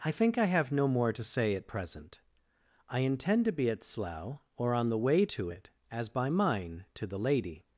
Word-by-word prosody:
I 155 - 0
think 230 +7 +2
I 230 - +5
have 175 -8 +2
no 140 -1 +3
more 120 -3 +2
to 115 - -7
say 110 -2 +1
at 95 - -6
present. - - -9 0.7
I 125 - -2
intend 135 - +2
to 220 - +3
be 130 - +1
at 110 -5 -4
Slough, 85 - -6 0.2
or 120 0 0
on 120 -1 +2
the 115 -1 +1
way 150 - +4
to 100 - -2
it, 85 +3 -11 0.2
as 115 0 -4
by 125 +4 -1
mine 100 - 0
to 110 - -5
the 100 0 -7
lady. 100 - -1
120 Hz, 215 wpm, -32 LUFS, 105-145 Hz, 0.7 s, I